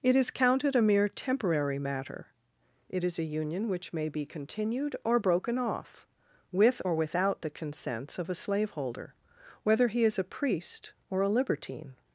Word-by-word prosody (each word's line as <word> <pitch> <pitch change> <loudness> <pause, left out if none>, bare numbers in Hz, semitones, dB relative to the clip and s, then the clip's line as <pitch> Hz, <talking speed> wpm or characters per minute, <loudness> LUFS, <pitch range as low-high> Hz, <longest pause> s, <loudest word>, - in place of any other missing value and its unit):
It 255 0 +5
is 265 -1 +4
counted 265 +2 +3
a 245 - +6
mere 205 -1 +5
temporary 170 - 0
matter; 140 -1 -5 0.6
it 185 -1 -3
is 175 -1 -1
a - - 0
union 155 +7 -3
which 180 -2 -4
may 155 -1 -2
be 150 -1 -4
continued 215 - -3
or 235 +1 +4
broken 200 +4 +1
off, 245 -2 -4 0.4
with 220 +7 +5
or 180 -2 +1
without 175 +5 +1
the 155 - -3
consents 145 -4 -6
of 175 -1 -4
a 185 - -1
slaveholder, 200 - -3 0.5
whether 220 +3 +5
he 235 +1 +1
is 215 -2 +3
a 190 - +2
priest 185 - -3 0.2
or 190 0 0
a 200 - +3
libertine. 180 - -2
190 Hz, 170 wpm, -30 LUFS, 155-230 Hz, 0.6 s, a